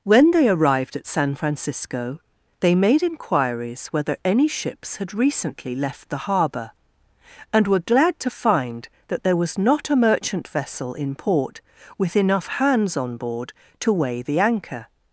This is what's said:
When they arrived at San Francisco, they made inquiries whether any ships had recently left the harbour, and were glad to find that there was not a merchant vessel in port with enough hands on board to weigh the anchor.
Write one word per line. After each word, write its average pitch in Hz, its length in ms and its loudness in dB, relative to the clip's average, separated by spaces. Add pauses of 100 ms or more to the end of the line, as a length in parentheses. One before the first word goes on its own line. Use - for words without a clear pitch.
When 254 280 8
they 320 180 4
arrived 143 460 2
at 135 120 -10
San 143 300 -2
Francisco, 139 840 -6 (400)
they 175 120 4
made 202 300 4
inquiries 127 840 -2
whether 151 360 -2
any 226 240 2
ships - 500 -8
had 190 160 -8
recently 202 640 -2
left 135 340 -6
the 139 100 -6
harbour, 147 520 -2 (800)
and 214 140 4
were 196 140 2
glad 285 400 2
to 247 100 -4
find 127 560 -2 (220)
that - 160 -6
there 185 100 4
was 170 240 -2
not 254 300 2
a 294 80 2
merchant 220 500 0
vessel 139 460 -6
in 139 220 -6
port 151 460 -2 (360)
with 180 180 -2
enough 196 320 2
hands 240 480 0
on 123 220 -4
board 120 340 -6 (300)
to 226 100 0
weigh 127 300 0
the 147 180 -2
anchor. 190 480 -2 (260)